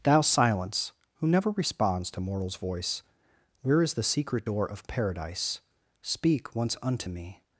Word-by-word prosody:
Thou 150 +2 +8
Silence, 110 -9 +3 0.2
who 160 -2 -1
never 190 +6 +4
responds 95 - 0
to 90 - -7
mortal's 95 -1 -4
voice, 90 -1 -3 0.6
where 145 +5 +5
is 165 - +2
the 115 - -2
secret 125 -3 +1
door 105 -3 -1
of 100 -1 -12
Paradise? 90 -7 -3 0.4
Speak 155 -8 +1
once 115 0 0
unto 125 -7 -2
me 90 +2 -11
110 Hz, 150 wpm, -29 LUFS, 95-145 Hz, 0.6 s, Thou